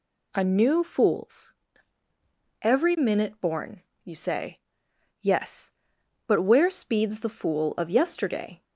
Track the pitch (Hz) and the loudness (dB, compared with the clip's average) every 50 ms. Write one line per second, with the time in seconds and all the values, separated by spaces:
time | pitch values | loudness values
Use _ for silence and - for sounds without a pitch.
0 | _ _ _ _ _ _ - 196 190 190 190 196 220 262 311 339 339 - - - | _ _ _ _ _ _ -4 -2 0 2 2 4 4 4 4 0 -2 -2 2 2
1 | 240 175 156 - - _ - - - - _ _ _ _ _ _ _ _ _ _ | 4 4 2 0 -8 _ -12 -14 -14 -14 _ _ _ _ _ _ _ _ _ _
2 | _ _ _ _ _ _ _ _ _ _ _ _ - 220 254 269 311 339 349 330 | _ _ _ _ _ _ _ _ _ _ _ _ 2 2 2 4 2 0 2 2
3 | 277 220 208 208 214 214 - _ - 170 160 156 92 - 208 175 _ _ _ _ | 2 2 2 0 0 -2 -6 _ -4 -4 -4 -4 -6 -8 -14 -18 _ _ _ _
4 | _ - 165 - - 175 156 - - 156 - _ _ _ _ _ _ _ _ _ | _ -12 -10 -8 -4 -4 -4 -4 -6 -10 -12 _ _ _ _ _ _ _ _ _
5 | _ _ _ _ - 196 185 - - - - - - - _ _ _ _ _ _ | _ _ _ _ 0 0 0 0 0 -6 -8 -8 -8 -10 _ _ _ _ _ _
6 | _ _ _ _ _ - 220 165 190 190 226 277 330 381 370 - - _ 233 214 | _ _ _ _ _ 0 0 2 4 4 6 6 4 2 0 -4 -4 _ 0 0
7 | 220 202 214 214 - 214 - - - 170 156 151 156 151 - - 165 170 170 240 | 0 -2 -4 -6 -8 -8 -8 -4 -4 -2 0 0 -2 -2 -2 -4 -4 0 2 0
8 | 330 339 - - - 175 - - - - 165 _ _ _ _ | 0 0 -2 -6 -4 -4 -4 -8 -8 -12 -16 _ _ _ _